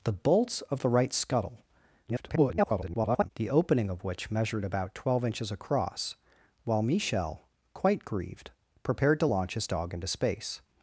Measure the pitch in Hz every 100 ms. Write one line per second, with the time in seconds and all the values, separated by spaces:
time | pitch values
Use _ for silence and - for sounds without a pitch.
0 | - 98 139 190 240 - - 131 127 120
1 | 131 - - 127 92 - _ _ _ _
2 | - 117 - - 135 - 202 101 90 87
3 | 110 120 - - 104 143 180 131 101 90
4 | 95 90 - 110 110 110 95 95 90 -
5 | 131 127 120 - 104 104 - 135 95 -
6 | - - _ _ _ _ - 110 110 190
7 | - 104 82 76 _ _ _ - 190 208
8 | - 101 87 98 - _ _ _ - 120
9 | 139 151 156 98 90 113 - 85 85 90
10 | 87 - 120 104 - - _ _